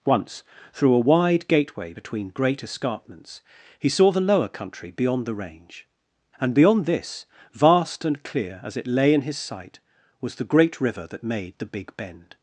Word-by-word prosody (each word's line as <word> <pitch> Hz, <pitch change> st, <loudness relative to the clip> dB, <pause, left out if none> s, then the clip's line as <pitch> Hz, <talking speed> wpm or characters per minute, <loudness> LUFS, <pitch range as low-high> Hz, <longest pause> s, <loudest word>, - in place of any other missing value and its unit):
Once, -, -, -1 dB, 0.3 s
through 135 Hz, -3 st, +3 dB
a 120 Hz, -, +5 dB
wide 170 Hz, +6 st, +3 dB
gateway 145 Hz, -, 0 dB
between 100 Hz, +2 st, -9 dB
great 135 Hz, +4 st, -2 dB
escarpments, -, -, -9 dB, 0.4 s
he 140 Hz, -, 0 dB
saw 190 Hz, +8 st, +5 dB
the 190 Hz, -, 0 dB
lower 195 Hz, -1 st, +2 dB
country 95 Hz, -3 st, -13 dB
beyond 125 Hz, +2 st, -2 dB
the 115 Hz, -, -5 dB
range, 85 Hz, -4 st, -14 dB, 0.5 s
and 125 Hz, -2 st, -1 dB
beyond 200 Hz, +6 st, +6 dB
this, 170 Hz, -1 st, -4 dB, 0.3 s
vast 165 Hz, +2 st, +4 dB
and 145 Hz, -2 st, -2 dB
clear 95 Hz, -3 st, -6 dB
as 105 Hz, -, -11 dB
it -, -, -6 dB
lay 135 Hz, +4 st, +3 dB
in 145 Hz, -2 st, +3 dB
his 145 Hz, +1 st, -7 dB
sight, -, -, -11 dB, 0.4 s
was -, -, -8 dB
the -, -, -5 dB
great 165 Hz, 0 st, +3 dB
river 105 Hz, -10 st, -3 dB
that -, -, -13 dB
made 105 Hz, -6 st, -7 dB
the -, -, -7 dB
Big 100 Hz, -3 st, -12 dB
Bend. 85 Hz, -1 st, -14 dB
130 Hz, 180 wpm, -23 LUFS, 105-160 Hz, 0.5 s, beyond